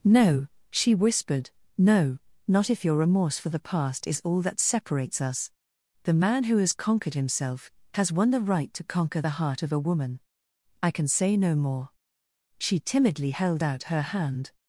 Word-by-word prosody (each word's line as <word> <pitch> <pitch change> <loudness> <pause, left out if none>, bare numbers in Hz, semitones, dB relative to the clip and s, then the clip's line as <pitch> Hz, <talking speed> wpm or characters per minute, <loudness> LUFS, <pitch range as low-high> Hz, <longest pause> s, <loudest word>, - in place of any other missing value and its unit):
"No," 205 - +6 0.2
she 235 -2 +4
whispered, 180 - +1 0.3
"no; 185 -9 +5 0.3
not 200 +2 +3
if 235 -5 0
your 160 -3 +2
remorse 170 -1 +2
for - - -6
the 160 0 -3
past 140 -6 -4
is 150 - -2
all 175 +1 0
that 185 +4 -4
separates 150 - 0
us. 130 -1 -3 0.5
The 170 - +1
man 215 +10 +3
who 230 -1 +3
has 190 -4 +3
conquered 215 -8 -1
himself, 130 -1 -3 0.2
has 200 -4 +1
won 200 +9 +3
the 260 - +2
right 190 -8 -1
to 175 - -8
conquer 165 -2 -2
the 160 0 -1
heart 145 -1 -2
of 155 -1 -3
a 150 - +1
woman. 145 -5 -2 0.6
I 175 - +2
can 160 -3 -2
say 190 +9 +3
no 185 -5 +2
more" 135 -2 -2 0.7
She 190 -4 0
timidly 160 - +1
held 165 +2 -1
out 135 -4 -2
her 155 -2 -2
hand. 140 -6 -4
165 Hz, 180 wpm, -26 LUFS, 140-200 Hz, 0.7 s, No